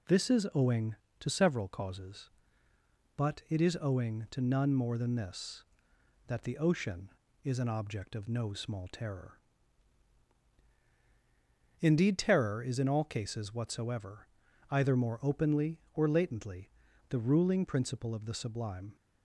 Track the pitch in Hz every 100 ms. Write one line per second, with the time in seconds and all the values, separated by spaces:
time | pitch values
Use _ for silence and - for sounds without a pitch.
0 | - 190 - 254 196 147 127 117 110 107
1 | _ _ - - 190 123 98 - 98 92
2 | 95 104 - _ _ _ _ _ _ _
3 | _ - 147 - _ 160 175 170 147 127
4 | 117 110 113 - 123 135 139 135 120 117
5 | 120 120 95 - - - _ _ _ _
6 | _ _ - 120 - 120 160 175 - 87
7 | 95 _ _ _ 139 127 120 110 104 104
8 | 92 113 101 120 110 101 - 101 90 -
9 | 113 95 - - _ _ _ _ _ _
10 | _ _ _ _ _ _ _ _ _ _
11 | _ _ _ _ _ _ _ _ 165 156
12 | 196 190 - 180 110 107 127 123 135 147
13 | 151 117 98 113 101 113 110 - 113 120
14 | 98 104 - _ _ _ _ 139 135 127
15 | 120 113 139 139 151 147 151 160 _ -
16 | 151 156 180 110 104 90 101 _ _ _
17 | _ 123 113 151 180 185 185 131 127 117
18 | 113 110 110 113 117 113 110 92 101 -
19 | _ _